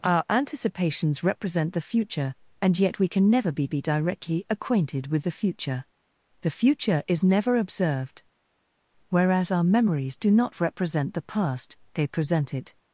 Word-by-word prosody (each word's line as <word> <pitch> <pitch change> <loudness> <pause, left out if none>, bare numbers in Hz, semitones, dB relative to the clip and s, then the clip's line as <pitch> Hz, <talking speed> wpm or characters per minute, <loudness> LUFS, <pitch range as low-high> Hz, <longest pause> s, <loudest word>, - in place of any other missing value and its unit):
Our 175 -2 +3
anticipations 185 - +1
represent 175 -3 0
the 170 -4 -4
future, 175 - -2 0.3
and 185 -2 +2
yet 195 -2 +2
we 190 -2 +2
can 195 +2 +3
never 225 -6 +3
be 145 -1 -2
be 140 0 -4
directly 165 +3 -2
acquainted 170 - -1
with 155 -1 -1
the 175 - -2
future.... 145 - -4 0.6
The 165 - 0
future 230 - +2
is 175 0 +2
never 205 +6 +4
observed."" 160 - -2 0.9
Whereas 185 0 +3
our 175 -2 +2
memories 175 - +2
do 210 -2 +1
not 230 -2 +3
represent 165 0 -1
the 170 - -4
past, 160 -13 -3 0.2
they 150 -3 0
present 155 -2 0
it. 130 - -7
175 Hz, 155 wpm, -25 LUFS, 150-200 Hz, 0.9 s, never